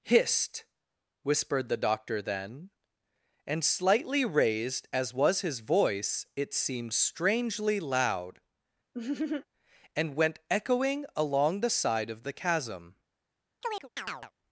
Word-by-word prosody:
"Hist!" - - +3 0.6
whispered 140 -3 0
the - - +1
doctor 110 0 -1
then, 105 - -6 0.7
and 155 +3 -2
slightly 205 - +4
raised 125 - +1
as 130 -1 -1
was 145 +9 +3
his 155 -10 -3
voice 105 -2 +1
it 140 0 -3
seemed 120 -4 -1
strangely 210 - +2
loud, 130 - -1 1.5
and 155 -3 -1
went 160 0 +2
echoing 265 +6 +1
along 150 +5 +1
the 240 0 +1
side 115 - +1
of 115 0 -9
the 140 - -5
chasm. 115 - -3
145 Hz, 105 wpm, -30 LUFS, 115-190 Hz, 1.5 s, slightly